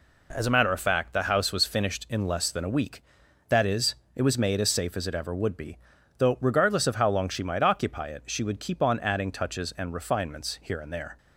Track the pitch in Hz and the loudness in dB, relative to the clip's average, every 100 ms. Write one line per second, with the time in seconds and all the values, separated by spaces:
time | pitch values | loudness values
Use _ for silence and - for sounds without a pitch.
0 | _ _ _ - 117 123 107 92 98 90 | _ _ _ -4 2 4 4 2 2 0
1 | - 101 92 101 98 98 - 110 101 - | 0 -2 2 2 2 0 0 2 0 -4
2 | - 110 95 87 - 85 87 139 117 - | -4 -2 0 0 -2 -4 -2 -2 -4 -8
3 | _ _ _ _ _ 117 104 104 120 - | _ _ _ _ _ 2 4 2 -2 -4
4 | _ - 131 120 101 98 104 - 87 98 | _ 0 2 4 2 2 2 0 -2 -4
5 | 90 85 82 90 107 85 76 - - _ | -4 -4 -4 -2 -2 -2 -12 -12 -20 _
6 | _ _ 127 123 127 135 196 196 - 113 | _ _ 2 4 2 4 4 2 0 2
7 | 113 98 95 - 92 90 160 196 113 - | 2 2 0 -2 -4 2 2 2 -2 -4
8 | 76 76 - - 107 101 - 175 135 117 | -10 -10 -8 -4 -4 -4 -6 0 2 2
9 | 104 101 98 - 87 - 85 - 90 85 | 0 0 -2 -4 -4 -4 -6 -6 -6 -6
10 | - 117 85 76 - - - 85 76 85 | -2 -2 -2 -6 -10 -10 -6 -8 -6 -8
11 | 71 - _ | -8 -14 _